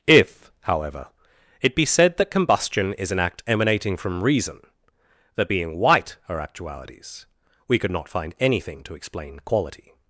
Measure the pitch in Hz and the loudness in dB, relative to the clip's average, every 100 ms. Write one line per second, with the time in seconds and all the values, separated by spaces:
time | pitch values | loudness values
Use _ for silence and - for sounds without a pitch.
0 | - 156 - - - _ - 82 76 69 | 8 6 6 -6 -20 _ -2 -2 -2 -10
1 | - _ _ _ _ _ 135 151 151 - | -16 _ _ _ _ _ -2 0 0 4
2 | 175 170 196 196 175 101 - - 95 - | 4 4 0 0 2 2 2 -2 -2 -4
3 | 92 92 87 - - 110 110 107 104 92 | -4 -2 -2 -4 -2 0 2 0 -2 -4
4 | 101 90 110 143 92 - _ _ _ _ | -4 -2 0 0 -2 -10 _ _ _ _
5 | _ _ _ - 101 95 82 80 120 165 | _ _ _ -4 -2 -2 -2 0 2 2
6 | - - - 82 76 - 82 69 65 - | 0 -18 -8 -8 -8 -10 -12 -12 -16 -18
7 | - - - _ _ _ - 120 98 90 | -20 -20 -20 _ _ _ -2 0 0 -4
8 | - 92 80 - 131 110 - 73 - 78 | -4 -6 -6 0 0 2 -4 -12 -14 -14
9 | - 87 73 82 - 110 78 - _ _ | -12 -12 -12 -14 0 0 0 -10 _ _